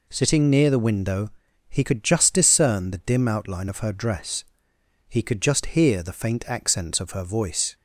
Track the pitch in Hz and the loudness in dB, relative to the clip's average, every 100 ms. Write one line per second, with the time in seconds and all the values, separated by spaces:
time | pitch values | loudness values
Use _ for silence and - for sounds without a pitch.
0 | _ - 127 156 147 139 147 131 113 101 | _ -2 2 4 4 6 4 2 2 0
1 | 95 95 107 - _ _ _ - 135 120 | -2 -4 -6 -10 _ _ _ -2 0 -2
2 | - 165 - 190 165 - 147 101 92 92 | 2 2 4 4 4 4 2 2 -4 -6
3 | - 123 123 107 101 90 95 - 107 95 | -2 0 0 -2 -6 -8 -6 -4 -6 -4
4 | 117 90 - - - _ _ _ _ _ | -4 -4 -6 -10 -10 _ _ _ _ _
5 | _ 117 - 107 143 139 - 165 160 95 | _ -4 -2 0 0 0 0 2 4 2
6 | 85 - 113 117 - 120 - - 82 - | -4 -6 -4 -4 -4 -4 -2 -2 -2 -6
7 | 92 98 90 110 98 - - - | -4 -8 -4 -4 -2 -4 -6 -6